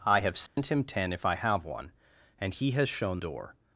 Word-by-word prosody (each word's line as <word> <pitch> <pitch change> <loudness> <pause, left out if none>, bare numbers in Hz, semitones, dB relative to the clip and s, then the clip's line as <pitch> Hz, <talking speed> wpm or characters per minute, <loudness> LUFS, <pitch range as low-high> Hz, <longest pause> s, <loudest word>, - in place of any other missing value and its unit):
I 100 -1 +7
have 95 -3 0
sent 140 +1 +2
him 145 -2 +3
ten 95 -9 -2
if 90 - -7
I - - +3
have - - +1
one, - - -10 0.5
and 95 -1 -3
he 135 +6 0
has 140 +1 +2
shown 95 -8 -2
door. 85 -2 -8
100 Hz, 225 wpm, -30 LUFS, 95-140 Hz, 0.5 s, I